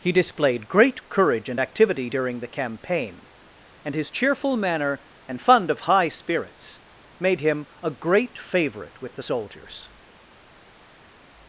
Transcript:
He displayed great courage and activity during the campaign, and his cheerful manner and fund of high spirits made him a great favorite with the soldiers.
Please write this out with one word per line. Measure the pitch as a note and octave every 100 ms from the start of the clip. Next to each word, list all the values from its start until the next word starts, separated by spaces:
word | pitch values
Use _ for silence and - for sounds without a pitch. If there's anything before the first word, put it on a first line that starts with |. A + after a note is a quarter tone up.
He | F3
displayed | F3 E3+ - D3 A#2+ A2
great | F#3+ C4 - -
courage | - F3 A#2 A#2
and | B2
activity | C3 - G#3+ D3+ B2
during | C3 B2+ B2
the | A#2+
campaign, | - B2 A2+ - F3 A2+ F2 - - - - - -
and | D3+
his | D3+ D3
cheerful | - C4+ C#4 C#4
manner | B3 F#3+ D#3+ C#3+ C#3 - - -
and | B2
fund | - B3 E3
of | C#3+
high | - G3 E3+
spirits | - - E3 F#2 - - - - - - -
made | F#3 F3
him | D3+ D3+ D3 -
a | E3+
great | C3+ D#3+ G3 B3 -
favorite | - F3+ D3 G#2 E2 -
with | B2
the | -
soldiers. | - B2+ G2+ - - - - - - - - - - - - - - - - - - -